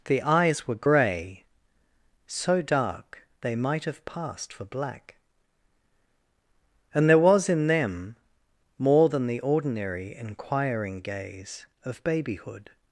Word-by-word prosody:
The 135 Hz, -4 st, +1 dB
eyes 160 Hz, 0 st, +3 dB
were 120 Hz, +3 st, -1 dB
grey, 95 Hz, -, +2 dB, 0.8 s
so 180 Hz, 0 st, 0 dB
dark 135 Hz, -, -3 dB
they 120 Hz, -2 st, -4 dB
might 145 Hz, +6 st, -2 dB
have 155 Hz, 0 st, -8 dB
passed 160 Hz, -5 st, -9 dB
for -, -, -13 dB
black; -, -, -9 dB, 1.8 s
and 150 Hz, +1 st, +4 dB
there 160 Hz, 0 st, +9 dB
was 190 Hz, +3 st, +6 dB
in 155 Hz, -4 st, +2 dB
them 110 Hz, -, -1 dB, 0.6 s
more 145 Hz, +5 st, +6 dB
than 140 Hz, -5 st, -2 dB
the 120 Hz, 0 st, -4 dB
ordinary 110 Hz, -, -3 dB
inquiring 110 Hz, -3 st, -5 dB
gaze 95 Hz, 0 st, -11 dB, 0.2 s
of 125 Hz, -3 st, -10 dB
babyhood. 155 Hz, -, -5 dB
135 Hz, 115 wpm, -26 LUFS, 105-155 Hz, 1.8 s, there